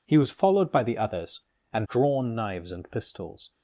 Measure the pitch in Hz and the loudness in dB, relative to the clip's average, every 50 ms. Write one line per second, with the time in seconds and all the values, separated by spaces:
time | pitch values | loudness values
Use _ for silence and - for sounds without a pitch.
0 | _ _ 156 151 139 127 - - - 190 190 202 185 - - 139 117 113 113 107 | _ _ 6 6 6 4 0 2 4 4 4 4 2 2 2 0 0 0 -2 -2
1 | 110 107 - 87 82 - - - _ _ _ _ _ _ - 110 107 - - 120 | -2 -2 -2 -6 -6 -6 -10 -12 _ _ _ _ _ _ -4 -4 -4 0 0 2
2 | 135 143 139 135 127 120 113 113 110 101 92 90 85 87 90 90 90 _ - 120 | 2 2 2 0 -2 -2 -2 -4 -4 -4 -6 -8 -8 -8 -10 -10 -12 _ -6 -6
3 | - - - - 92 80 98 - - - _ _ | -6 -6 -8 -10 -12 -12 -12 -14 -18 -18 _ _